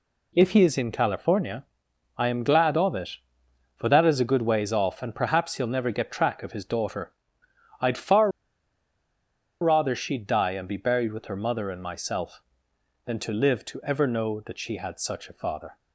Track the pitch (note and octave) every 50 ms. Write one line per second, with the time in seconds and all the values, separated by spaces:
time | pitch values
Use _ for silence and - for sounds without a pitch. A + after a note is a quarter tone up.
0 | _ _ _ _ _ _ _ E3+ F#3 F3+ - G#3+ F#3 E3 - C3+ B2 A2+ - -
1 | B2 G#2+ G2 - - - F3+ G#3 D#3 G2 G2 C3+ - _ _ _ _ _ _ _
2 | _ _ _ - A#2+ B2 B2 B2 A#2 B2+ D3 D#3+ E3 D#3 C#3+ D#3 F3+ F#3+ B2+ F#2+
3 | E2+ - - - _ _ _ _ _ _ _ _ _ _ _ _ - A2+ C3+ D#3
4 | E3 E3 D3+ B2+ B2 A#2 C3+ B2+ A#2 A2+ A2+ G#2+ G#2 G2 A2+ G#2+ G2 F#2 - -
5 | - A#2 A2 - B2+ A2 D#3 E3 E3+ - - - B2+ A2+ B2+ C3 B2 B2 G#2 -
6 | A2+ - - - E3 C#3 - - - F#2 - G#2+ G2 _ B2 A#2 A2 G2+ - G2+
7 | F2 - _ _ _ _ _ _ _ _ _ _ _ _ - _ - B2+ B2+ -
8 | - - G3 G#3+ A3 G3+ - _ _ _ _ _ _ _ _ _ _ _ _ _
9 | _ _ _ _ _ _ _ _ _ _ _ _ F3 E3 D#3 D#3 D3 C3+ B2 -
10 | - - C#3 B2 G#2 - B2 G#2+ G2 F#2 F#2 F#2+ F#2 F#2 G2+ F#2+ _ A#2+ B2 B2
11 | A#2+ A2 G#2+ A2 - - B2 G2 G#2 A#2 A#2+ A2+ G#2 G2 F#2 F2+ F2+ F2 F2 -
12 | - - A2 F#2 E2+ - - - _ _ _ _ _ _ _ _ _ _ _ _
13 | _ - A#2 G#2+ - - G#2+ G#2+ B2+ C#3+ B2+ A2 - - - C3+ - C#3+ C#3+ C3+
14 | D3 B2+ A#2 A2+ A2 A2 G#2+ G#2+ - - - - - - A2 F2+ G2 F#2 F2 -
15 | - - G2+ - - - - _ - F2+ D#2+ D2+ - D#2+ - _ _ _